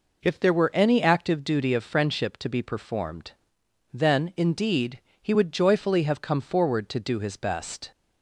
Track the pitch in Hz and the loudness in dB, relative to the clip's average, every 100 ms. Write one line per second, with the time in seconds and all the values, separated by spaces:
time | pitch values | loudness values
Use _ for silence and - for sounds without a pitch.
0 | _ _ 180 - 190 170 160 170 214 240 | _ _ -4 2 2 4 2 2 4 4
1 | 165 175 - 160 139 147 131 120 - 151 | 4 2 0 -2 0 0 2 0 0 0
2 | 151 - 110 - 135 123 117 113 - 110 | 0 0 -4 -4 -4 -4 -4 -8 -6 -6
3 | 82 82 - _ _ _ _ _ _ 123 | -4 -8 -16 _ _ _ _ _ _ -2
4 | 156 139 170 - 170 160 220 156 120 127 | 2 2 -2 -2 -2 0 0 0 -2 -8
5 | _ _ - 214 175 - 180 208 196 185 | _ _ 0 0 0 2 2 2 2 0
6 | 151 147 - 143 - 185 170 117 104 123 | 0 -4 -2 -4 0 0 2 0 -4 -8
7 | 104 113 101 - 104 85 - - - _ | -4 -4 -4 -6 -6 -6 -8 -16 -18 _
8 | _ _ | _ _